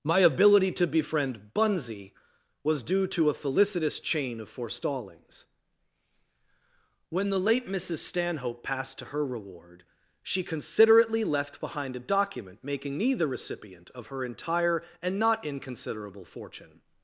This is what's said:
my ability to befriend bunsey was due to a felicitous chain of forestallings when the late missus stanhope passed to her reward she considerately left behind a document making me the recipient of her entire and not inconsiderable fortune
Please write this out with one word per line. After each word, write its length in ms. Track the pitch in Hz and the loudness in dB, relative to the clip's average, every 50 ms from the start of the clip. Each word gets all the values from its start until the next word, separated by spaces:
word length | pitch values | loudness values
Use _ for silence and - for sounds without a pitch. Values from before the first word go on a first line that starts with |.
| _ | _
my 160 | 147 170 190 | 2 4 6
ability 520 | 190 165 139 143 196 208 202 202 185 190 151 | 6 6 6 8 8 8 8 8 6 4 2
to 140 | - 180 | 2 2
befriend 640 | 156 139 165 143 - - 151 139 135 120 107 104 104 _ | 4 2 0 0 2 0 0 0 0 -4 -8 -12 -4 _
bunsey 600 | 202 220 214 202 170 123 117 110 101 98 95 _ _ _ _ _ _ _ _ _ _ _ | 2 2 2 2 0 -2 -4 -6 -8 -10 -16 _ _ _ _ _ _ _ _ _ _ _
was 180 | 151 156 139 | 0 0 0
due 240 | 110 110 185 196 190 | 0 0 2 2 2
to 220 | 185 - 175 156 151 | 0 2 2 2 2
a 60 | 139 | 2
felicitous 640 | - - 143 135 175 202 - - 175 156 147 - - | 0 -4 -2 2 4 4 4 4 2 0 0 0 0
chain 400 | - - - 156 139 127 117 113 | -2 -2 -2 -2 -2 -4 -6 -8
of 100 | 110 - | -10 -10
forestallings 960 | - - 120 110 - - - 151 139 131 110 92 85 82 _ _ - - - _ _ _ _ _ _ _ _ _ _ _ _ _ _ _ _ _ _ _ _ _ _ _ _ _ _ _ _ _ _ _ _ _ | -8 -8 -6 -4 -4 -2 -2 -2 -2 -2 -6 -8 -14 -20 _ _ -18 -18 -18 _ _ _ _ _ _ _ _ _ _ _ _ _ _ _ _ _ _ _ _ _ _ _ _ _ _ _ _ _ _ _ _ _
when 200 | 156 185 202 202 | -4 -2 -2 0
the 100 | 196 190 | 0 0
late 280 | 185 214 240 254 254 | 2 2 2 2 0
missus 360 | 185 196 180 - - 170 143 - | -2 -2 -2 0 0 0 2 0
stanhope 600 | - - 180 175 175 170 139 123 123 120 - - | 2 0 0 -2 -2 -2 -2 -4 -4 -6 -6 -6
passed 340 | - 135 131 131 - - - | -6 -4 -2 -2 -4 -4 -6
to 60 | - | -8
her 200 | - 139 151 151 | -6 -4 -4 -2
reward 580 | 131 127 113 98 98 90 85 85 87 90 87 - _ _ _ _ _ _ _ _ | -2 -4 -6 -8 -10 -14 -14 -16 -18 -20 -20 -20 _ _ _ _ _ _ _ _
she 200 | - - 190 180 | -4 -2 -2 -2
considerately 800 | - 165 151 - - - - 220 220 226 226 233 226 220 226 220 | -4 -4 -2 -2 0 6 6 8 8 8 6 6 4 0 0 0
left 360 | 175 147 143 143 - - - | 0 0 0 -2 -4 -8 -8
behind 360 | - 131 - 147 139 131 123 | -8 -6 -4 -4 -4 -4 -6
a 100 | 127 123 | -8 -2
document 540 | - 196 196 202 196 - 123 101 92 90 _ - | 0 2 2 2 0 -4 -10 -10 -10 -16 _ -6
making 340 | 139 143 139 - 139 139 | -6 -6 -4 -4 -6 -4
me 160 | 151 214 262 269 | 0 0 0 2
the 140 | 175 170 | 2 0
recipient 640 | 139 131 113 - - 127 - - 101 92 87 - - | 0 0 -2 -2 -2 -2 -6 -10 -16 -16 -18 -20 -14
of 160 | - 127 110 | -14 -12 -12
her 180 | - 135 131 127 | -8 -6 -6 -6
entire 600 | 123 117 - - 165 165 175 170 170 170 160 165 - - _ | -6 -6 -8 -4 -2 0 0 2 2 0 -2 -4 -8 -18 _
and 180 | - 185 190 196 | -6 -4 -2 0
not 240 | 220 226 220 220 - | 2 2 0 0 -2
inconsiderable 800 | 151 143 135 - 135 123 - - 131 113 107 107 101 90 101 90 | -6 -6 -6 -8 -6 -6 -6 -4 -4 -6 -6 -8 -10 -10 -14 -16
fortune 560 | - - 120 107 92 - - 87 80 78 - _ _ _ _ | -12 -12 -12 -12 -10 -12 -16 -18 -18 -20 -20 _ _ _ _